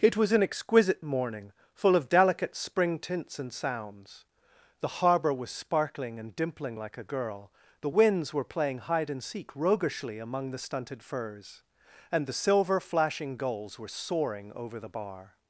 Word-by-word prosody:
It 215 0 +7
was 220 -1 +4
an 225 -2 +7
exquisite 200 -1 +4
morning, 120 -8 -3 0.2
full 190 -2 +6
of 155 -8 +2
delicate 185 +1 +5
spring 175 -3 0
tints 175 +1 -6
and 130 -5 -7
sounds. 105 -7 -7 0.5
The - - -4
harbour 175 -4 +5
was 125 -3 -5
sparkling 145 -7 -2
and 110 -2 -12
dimpling 150 -8 -4
like 110 -1 -9
a - - -9
girl, 110 -8 -6 0.3
the 145 - -1
winds 190 -3 +5
were 145 -3 0
playing 140 -5 -2
hide 165 0 0
and 135 -4 -6
seek 200 -8 -9
roguishly 170 - 0
among 130 +4 -6
the 130 - -7
stunted 125 -4 -7
firs, 110 -6 -9 0.5
and 160 -4 +1
the 130 - -6
silver 195 +3 +4
flashing 155 -6 -1
gulls 110 -7 -5
were 110 -2 -11
soaring 105 - -3
over 120 -1 -9
the 110 - -12
bar. 95 -4 -11
140 Hz, 165 wpm, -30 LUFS, 115-170 Hz, 0.5 s, It